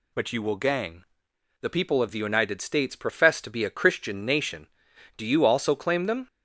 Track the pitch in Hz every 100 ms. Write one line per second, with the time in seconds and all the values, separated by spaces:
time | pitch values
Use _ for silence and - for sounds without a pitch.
0 | _ - 110 117 107 101 131 139 92 85
1 | _ _ _ _ _ _ - 165 185 139
2 | 113 107 107 110 104 98 - 151 131 -
3 | 117 - 165 - 123 113 101 - 180 -
4 | - 98 107 147 - - - _ _ -
5 | - - 113 147 127 131 - 147 - 175
6 | 190 240 254 _